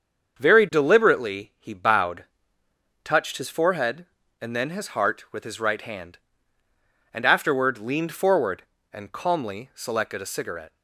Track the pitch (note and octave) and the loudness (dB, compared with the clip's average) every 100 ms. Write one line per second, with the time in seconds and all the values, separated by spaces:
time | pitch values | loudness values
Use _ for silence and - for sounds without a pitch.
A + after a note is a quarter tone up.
0 | _ _ _ _ C#3 A3 G3+ D#3 C#3+ A3 | _ _ _ _ 6 6 6 2 6 6
1 | G#3+ C#3 A2+ G2 G#2 _ - F#2+ A2 G#2+ | 6 2 -2 -6 -10 _ -14 0 2 4
2 | F2 F2 - _ _ _ _ _ _ _ | 2 -6 -18 _ _ _ _ _ _ _
3 | - D#3 - - C3 - E3+ F3 A#2+ C#3 | 0 0 0 -10 -8 0 0 0 -4 -6
4 | F3 _ _ _ A#2 A#2 C3+ F#3 G3 A#2 | -18 _ _ _ -8 -6 -6 -8 -8 0
5 | G2+ - - G#2+ A#2 G#2 A2 G#2+ A#2+ G2+ | 0 -2 -12 -12 -12 -4 -2 -2 -8 -14
6 | F2 - _ _ _ _ _ _ _ _ | -14 -20 _ _ _ _ _ _ _ _
7 | _ A2+ B2+ F#3 E3 C3+ C3 A#2 A2 D3 | _ -2 2 2 2 0 0 -2 -6 -4
8 | E3 - F#3+ F#3 G#2+ F2+ _ _ _ G2+ | -6 -2 2 2 0 -6 _ _ _ -18
9 | G2+ - F3 E3+ A2+ G2 B2+ - - A2+ | -16 -8 -4 -4 -4 -10 -14 -14 -4 -4
10 | G#2+ G2+ F#2+ - A2+ E2+ D#2+ _ | -4 -6 -8 -10 -8 -10 -14 _